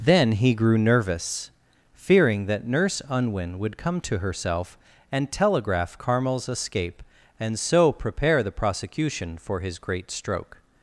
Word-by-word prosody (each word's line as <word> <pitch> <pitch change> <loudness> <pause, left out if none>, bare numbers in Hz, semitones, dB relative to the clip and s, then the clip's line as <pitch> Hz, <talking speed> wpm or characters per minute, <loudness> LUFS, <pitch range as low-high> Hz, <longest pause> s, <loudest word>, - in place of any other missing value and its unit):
Then 165 -5 +6
he 120 +3 +4
grew 115 0 +4
nervous, 110 -7 +1 0.4
fearing 130 - +4
that 105 +2 -2
Nurse 165 +11 +1
Unwin 100 -9 -3
would 110 +1 -5
come 170 +1 -3
to 110 - -3
herself 90 -2 -4 0.4
and 135 0 -2
telegraph 105 - 0
Carmel's 130 0 -1
escape, 90 -8 -4 0.3
and 110 -1 -4
so 160 - +5
prepare 155 +4 +1
the 100 -4 -4
prosecution 100 - -3
for 95 +3 -5
his 90 -1 -7
great 90 -2 -6
stroke. - - -6
110 Hz, 140 wpm, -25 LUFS, 95-135 Hz, 0.4 s, Then